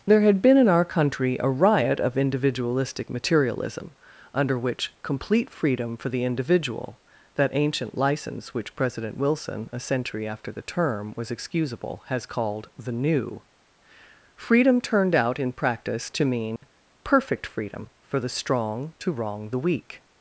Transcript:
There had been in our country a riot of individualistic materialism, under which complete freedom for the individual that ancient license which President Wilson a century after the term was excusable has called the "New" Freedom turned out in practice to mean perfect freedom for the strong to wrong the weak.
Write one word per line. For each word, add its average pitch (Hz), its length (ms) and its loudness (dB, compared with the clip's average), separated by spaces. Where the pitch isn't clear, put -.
There 208 160 6
had 208 200 6
been 262 160 8
in 262 100 8
our 175 180 6
country 139 540 2
a 135 100 2
riot 143 500 4
of 117 180 0
individualistic 127 920 0
materialism, 123 880 -2
under 135 240 0
which 120 460 -4
complete 202 460 -2
freedom 117 480 -2
for 131 120 -6
the 120 140 -2
individual 131 760 -2
that 143 200 0
ancient 147 420 -2
license 127 560 -2
which 110 220 -6
President 113 420 -4
Wilson 135 540 -4
a 123 80 -8
century 120 480 -4
after 107 240 -8
the - 120 -10
term 107 520 -4
was 117 140 -8
excusable - 760 -4
has 127 180 -4
called 107 520 -4
the 120 160 -6
"New" 120 480 0
Freedom 247 440 4
turned 190 360 2
out 123 240 2
in 127 120 -2
practice 117 600 -4
to - 140 0
mean 117 420 -4
perfect - 440 2
freedom - 420 -8
for - 160 -2
the 123 100 -2
strong 123 680 -2
to - 120 -2
wrong 107 380 -6
the 123 100 -2
weak. 147 440 -4